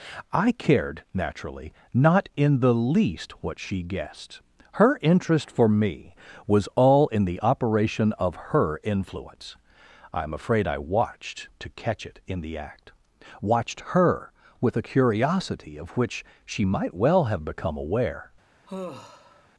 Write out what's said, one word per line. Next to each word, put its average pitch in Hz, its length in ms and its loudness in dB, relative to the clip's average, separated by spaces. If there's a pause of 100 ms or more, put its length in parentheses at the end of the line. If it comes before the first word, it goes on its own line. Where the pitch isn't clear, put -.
(320)
I 208 200 2
cared, 80 500 0 (100)
naturally, 76 600 -8 (200)
not 160 420 4
in 143 240 4
the 123 140 4
least 120 720 -2
what - 160 -6
she 92 240 -6
guessed; - 580 -10 (320)
her 247 300 6
interest 165 480 2
for 117 180 4
me 107 460 0 (320)
was 104 280 4
all 139 340 6
in 101 160 2
the 90 180 -4
operation 110 720 2
of 90 220 -2
her 90 480 -2
influence. - 760 -8 (540)
I 80 120 -4
am 78 100 -8
afraid 107 340 -2
I 71 120 -4
watched - 720 -4 (100)
to - 100 -14
catch - 380 -8
it - 180 -20
in 92 160 -6
the 80 160 -10
act - 360 -16 (500)
watched 113 380 -2 (120)
her 170 380 0 (280)
with 120 160 0
a 120 60 0
curiosity 117 1000 0
of 87 200 -10
which - 260 -2 (220)
she - 180 -4
might 120 320 0
well 151 300 2
have 104 200 -2
become 78 320 -6
aware. 80 560 -4 (1300)